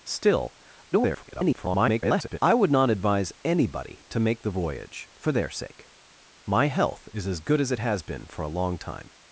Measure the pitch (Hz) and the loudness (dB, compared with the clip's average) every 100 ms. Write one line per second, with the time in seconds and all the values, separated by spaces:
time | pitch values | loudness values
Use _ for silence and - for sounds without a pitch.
0 | - - 208 117 60 - - - - 196 | -8 0 2 2 0 -10 -20 -20 0 2
1 | 240 69 - - 185 123 - 92 117 113 | 2 -2 -8 -2 0 0 0 2 2 2
2 | - 190 - 107 156 240 185 139 131 104 | 2 0 -2 0 2 4 4 4 4 2
3 | 104 101 92 - 156 175 107 69 65 - | 2 2 0 -4 -2 0 0 -2 -10 -16
4 | - 117 110 117 110 92 82 65 50 - | -8 0 0 0 -2 -2 -2 -4 -10 -14
5 | - - 156 131 71 - - - - - | -18 -6 -2 0 -2 -6 -12 -14 -20 -20
6 | - - - - - 101 143 139 151 - | -20 -20 -20 -14 0 2 2 2 0 -2
7 | - 107 95 85 80 147 131 120 117 101 | -10 -6 -4 -4 0 0 0 -2 -2 -2
8 | - 67 - - 78 82 92 87 - 50 | -4 -10 -8 -6 -4 -2 -2 -2 -6 -12
9 | - - - | -14 -20 -20